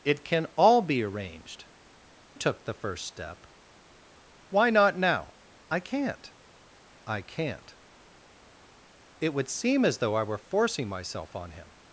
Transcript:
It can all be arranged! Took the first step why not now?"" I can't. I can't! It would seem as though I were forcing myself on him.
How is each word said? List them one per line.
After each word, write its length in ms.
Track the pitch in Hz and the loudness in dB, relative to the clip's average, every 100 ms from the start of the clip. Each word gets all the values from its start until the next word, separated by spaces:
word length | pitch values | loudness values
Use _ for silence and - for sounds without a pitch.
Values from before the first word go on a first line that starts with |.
It 220 | 143 147 | 0 -2
can 220 | - 165 160 | 0 -2 0
all 260 | - 196 240 | 4 6 6
be 220 | 170 131 | 2 0
arranged! 600 | 107 101 92 82 - - - - - - - - - | 0 -6 -10 -14 -18 -20 -20 -20 -20 -20 -20 -20 -20
Took 320 | - 151 120 - | -2 -2 -2 -8
the 80 | |
first 340 | 107 107 87 - | -6 -6 -6 -10
step 400 | - 80 87 - - - - - - - - - - - | -12 -14 -14 -20 -20 -20 -20 -20 -20 -20 -20 -20 -20 -2
why 200 | 196 240 | 2 6
not 260 | 214 202 180 | 6 4 4
now?"" 380 | 185 123 73 - - - - | 0 0 -4 -20 -20 -20 -4
I 80 | 180 | -4
can't. 520 | - 277 277 - - - - - - - - - - | -2 -4 -4 -6 -16 -20 -20 -20 -20 -20 -20 -18 -8
I 140 | 107 | -8
can't! 520 | - - 156 82 - - - - - - - - - - - - - - - - | -6 -6 -6 -6 -16 -20 -20 -20 -20 -20 -20 -20 -20 -20 -20 -20 -20 -20 -20 -6
It 120 | 160 | -4
would 140 | 139 135 | -2 -4
seem 380 | - 240 277 208 | -2 0 4 2
as 140 | 117 | 2
though 160 | 113 110 | 0 0
I 80 | |
were 140 | 107 107 | -2 -6
forcing 520 | - 196 226 - 107 | -2 0 0 -2 -6
myself 440 | 95 90 101 80 | -8 -8 -10 -10
on 180 | 98 87 | -12 -12
him. 220 | 85 78 - - | -16 -20 -20 -20